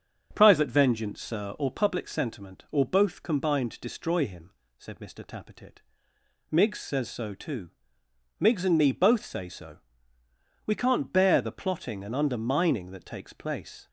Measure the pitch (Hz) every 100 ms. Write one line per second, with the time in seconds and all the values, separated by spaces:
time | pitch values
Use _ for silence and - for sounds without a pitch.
0 | _ _ _ - 214 151 143 135 139 110
1 | 107 101 - 107 101 - 139 - 202 185
2 | - - 123 110 98 92 _ 151 131 190
3 | 202 - - 147 156 143 120 - 123 -
4 | 165 175 120 90 85 _ _ _ - 104
5 | 104 - 104 101 92 - 92 _ _ _
6 | _ _ _ _ _ 156 214 - - 135
7 | 120 - 110 98 - 131 87 _ _ _
8 | _ _ _ _ 196 202 185 160 147 120
9 | 196 233 - 107 90 - 80 78 _ _
10 | _ _ _ _ _ _ - 214 247 226
11 | 135 185 190 151 110 - 185 180 - 101
12 | 101 127 147 120 113 143 175 113 90 92
13 | - 104 - - 156 131 82 - -